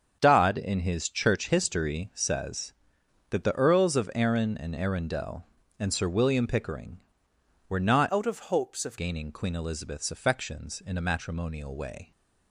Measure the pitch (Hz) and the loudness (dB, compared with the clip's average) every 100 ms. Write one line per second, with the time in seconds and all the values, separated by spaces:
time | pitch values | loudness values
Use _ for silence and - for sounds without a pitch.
0 | _ _ 143 135 92 101 - 95 90 85 | _ _ 8 8 6 2 -2 -2 0 -2
1 | - - 117 95 - 175 - 87 78 76 | -4 0 2 2 2 0 2 -2 -2 -2
2 | 95 - - 69 69 - - _ _ _ | -6 -6 -2 -2 -4 -10 -12 _ _ _
3 | _ _ _ 98 104 - 135 180 185 135 | _ _ _ -2 0 2 4 6 4 2
4 | 104 117 117 117 110 107 82 78 95 92 | -2 0 2 2 0 -2 -6 -2 0 0
5 | 82 78 50 - - _ _ _ 98 - | -2 -4 -6 -10 -14 _ _ _ -4 0
6 | 92 92 131 131 120 117 - 69 - 90 | 0 2 2 2 0 -2 -2 -10 -10 -16
7 | _ _ _ _ _ _ _ 95 95 131 | _ _ _ _ _ _ _ 0 4 4
8 | 147 202 233 - - 170 127 - 131 - | 4 0 -2 -6 -2 0 0 -6 -8 -4
9 | 87 80 78 - 95 85 80 80 78 73 | -4 -4 -8 -4 -2 -2 -4 -6 -8 -8
10 | - 80 127 127 - 78 78 - - 90 | -8 -2 -2 -2 -6 -10 -12 -12 -6 -4
11 | 87 82 - 85 85 78 69 69 67 - | -2 -2 -4 -6 -4 -6 -10 -8 -8 -10
12 | - _ _ _ _ | -18 _ _ _ _